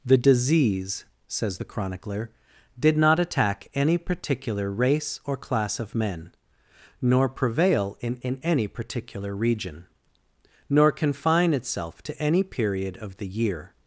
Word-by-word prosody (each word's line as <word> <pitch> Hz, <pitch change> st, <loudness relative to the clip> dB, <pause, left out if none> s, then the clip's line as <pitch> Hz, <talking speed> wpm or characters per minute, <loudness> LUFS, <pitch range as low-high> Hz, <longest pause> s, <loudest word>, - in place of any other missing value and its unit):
"The 130 Hz, +1 st, +7 dB
disease," 125 Hz, -7 st, +3 dB, 0.2 s
says 95 Hz, -4 st, -3 dB
the -, -, -7 dB
chronicler, 100 Hz, +3 st, -6 dB, 0.5 s
"did 155 Hz, +3 st, +4 dB
not 155 Hz, +2 st, +6 dB
attack 105 Hz, -, 0 dB
any 155 Hz, +5 st, +3 dB
particular 130 Hz, -, -3 dB
race 145 Hz, +7 st, +1 dB
or 140 Hz, -1 st, -2 dB
class 105 Hz, -5 st, -2 dB
of 115 Hz, -1 st, -7 dB
men, 95 Hz, -7 st, -3 dB, 0.7 s
nor 130 Hz, +1 st, +4 dB
prevail 125 Hz, -, +1 dB
in 120 Hz, +1 st, -4 dB
in 130 Hz, +1 st, -4 dB
any 155 Hz, -10 st, +1 dB
particular 110 Hz, -3 st, -7 dB
region, 100 Hz, -7 st, -2 dB, 0.8 s
nor 150 Hz, +1 st, +6 dB
confine 160 Hz, +4 st, +2 dB
itself 115 Hz, -11 st, -4 dB
to 150 Hz, +1 st, -8 dB
any 160 Hz, +5 st, +4 dB
period 95 Hz, -, -3 dB
of 100 Hz, -4 st, -11 dB
the 100 Hz, -, -6 dB
year. 100 Hz, -5 st, -3 dB
120 Hz, 135 wpm, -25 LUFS, 100-145 Hz, 0.8 s, The